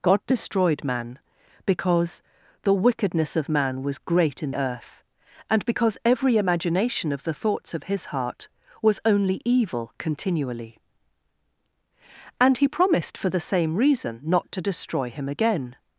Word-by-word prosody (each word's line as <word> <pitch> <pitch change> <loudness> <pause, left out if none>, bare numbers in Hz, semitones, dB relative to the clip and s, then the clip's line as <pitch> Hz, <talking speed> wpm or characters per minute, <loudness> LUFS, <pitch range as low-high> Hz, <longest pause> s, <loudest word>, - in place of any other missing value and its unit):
God 190 +3 +5
destroyed 185 - +1
man 125 -1 -4 0.5
because 175 -2 +1 0.4
"the 195 - +4
wickedness 195 -6 +1
of 155 -1 0
man 135 -2 0
was 140 -1 -3
great 170 -5 +1
in 145 -3 -3
earth, 125 -3 -5 0.5
and 220 -2 +2
because 230 -2 +1
every 245 -1 +4
imagination 180 -1 +1
of 140 -1 -5
the 160 - -2
thoughts 210 0 -3
of 165 - -5
his 195 -2 -3
heart 125 -3 -5 0.3
was 215 -2 +4
only 200 -3 +2
evil 215 - 0
continually." 145 - -3 1.6
And 255 0 +6
he 280 - +4
promised 340 - +1
for 190 - -1
the 180 -3 -2
same 170 -4 +1
reason 235 - +1
not 175 +3 0
to 185 - -3
destroy 150 -8 -1
him 140 +3 -7
again. 145 - -1
175 Hz, 145 wpm, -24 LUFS, 140-210 Hz, 1.6 s, And